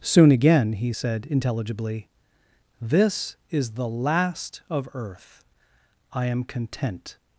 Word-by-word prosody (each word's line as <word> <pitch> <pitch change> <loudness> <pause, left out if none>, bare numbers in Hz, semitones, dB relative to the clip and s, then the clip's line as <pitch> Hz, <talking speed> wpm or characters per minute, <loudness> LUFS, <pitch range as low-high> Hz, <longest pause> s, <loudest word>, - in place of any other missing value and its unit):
Soon 160 -4 +9
again 135 -3 +5
he 120 +3 -3
said 115 0 -4
intelligibly, 115 -5 -3 0.7
"This 185 - +1
is 140 -8 -1
the 125 +2 -5
last 155 +10 -2
of 140 -5 -4
earth! 105 -8 -12 0.7
I 125 -1 -2
am 125 0 -2
content!" 120 - -7
125 Hz, 115 wpm, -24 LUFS, 115-145 Hz, 0.7 s, Soon